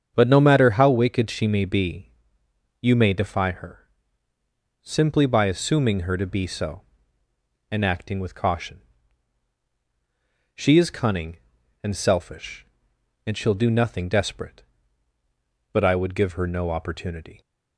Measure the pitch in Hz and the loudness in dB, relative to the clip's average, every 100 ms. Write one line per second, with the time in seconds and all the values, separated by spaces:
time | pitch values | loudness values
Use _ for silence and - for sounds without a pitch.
0 | _ - 120 139 143 139 127 104 139 120 | _ 0 4 6 6 6 4 6 4 4
1 | 120 - 110 - 110 104 95 101 90 87 | 0 0 -4 -2 -2 0 0 0 -2 -6
2 | - _ _ _ _ _ _ _ 120 120 | -18 _ _ _ _ _ _ _ 0 4
3 | 107 95 101 101 92 87 90 - _ _ | 2 2 -4 -2 -2 -4 -14 -20 _ _
4 | _ _ _ _ _ _ _ _ - - | _ _ _ _ _ _ _ _ -6 0
5 | 156 151 139 113 101 92 - 156 127 98 | 0 2 2 2 0 -2 -2 0 0 -2
6 | 87 92 95 101 92 - 80 73 _ _ | -4 -4 -4 -4 -6 -6 -8 -10 _ _
7 | _ _ _ _ _ _ _ 107 98 90 | _ _ _ _ _ _ _ -4 -2 -4
8 | - 98 92 - 95 85 - 71 _ _ | -6 -8 -8 -4 -4 -4 -8 -18 _ _
9 | _ _ _ _ _ _ _ _ _ _ | _ _ _ _ _ _ _ _ _ _
10 | _ _ _ _ _ - - 156 170 - | _ _ _ _ _ -4 4 4 4 -2
11 | 113 95 80 85 _ _ _ _ 104 95 | -2 -2 -6 -14 _ _ _ _ -8 -2
12 | - 90 - 78 - - _ _ _ _ | 2 0 -2 -18 -16 -18 _ _ _ _
13 | _ _ - 101 117 101 117 113 117 - | _ _ -8 -4 -2 0 0 0 -2 -4
14 | 90 107 - - 82 _ _ _ _ _ | -2 -2 -2 -10 -16 _ _ _ _ _
15 | _ _ _ _ _ _ _ 107 92 92 | _ _ _ _ _ _ _ 0 2 0
16 | 92 95 98 95 90 90 87 82 - 82 | -2 -2 -4 -2 -4 -4 -4 -6 -8 -10
17 | 95 82 - - _ _ _ | -10 -12 -16 -20 _ _ _